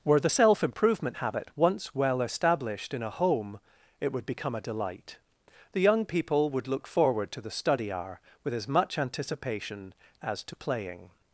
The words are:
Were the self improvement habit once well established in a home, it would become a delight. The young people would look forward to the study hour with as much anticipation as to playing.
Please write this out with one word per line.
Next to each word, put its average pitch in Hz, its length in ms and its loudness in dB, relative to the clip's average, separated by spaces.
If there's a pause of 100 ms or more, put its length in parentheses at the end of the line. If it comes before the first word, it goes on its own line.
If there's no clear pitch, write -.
Were 147 160 6
the 139 120 2
self 220 340 6
improvement 190 540 0
habit - 420 -4
once 180 380 2
well 135 260 2
established 127 720 -2
in 123 80 -4
a 113 80 -4
home, 107 520 -2 (380)
it 143 140 -2
would 120 140 -6
become 120 280 -6
a 107 60 -4
delight. 104 560 -6 (560)
The 196 80 0
young 214 240 4
people 151 460 2
would 131 180 -2
look 131 180 -2
forward 127 440 2
to - 100 -10
the 107 100 -10
study 123 400 0
hour 92 300 -6 (240)
with 131 80 -2
as 113 160 -4
much 165 300 2
anticipation 113 960 -6 (260)
as 107 240 -6
to - 120 -14
playing. 92 540 -6 (220)